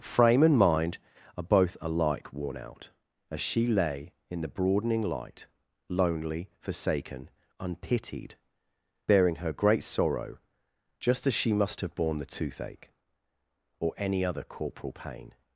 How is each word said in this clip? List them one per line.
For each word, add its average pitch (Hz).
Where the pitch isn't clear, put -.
Frame 120
and 156
mind 85
are 87
both 92
alike 80
worn 69
out, 58
as 78
she 117
lay 82
in 87
the 82
broadening 101
light, 65
lonely, 85
forsaken, 73
unpitied, -
bearing 92
her 80
great 104
sorrow, 64
just -
as 127
she -
must 104
have 87
borne 80
the 73
toothache, 64
or 82
any 95
other 87
corporal -
pain. 60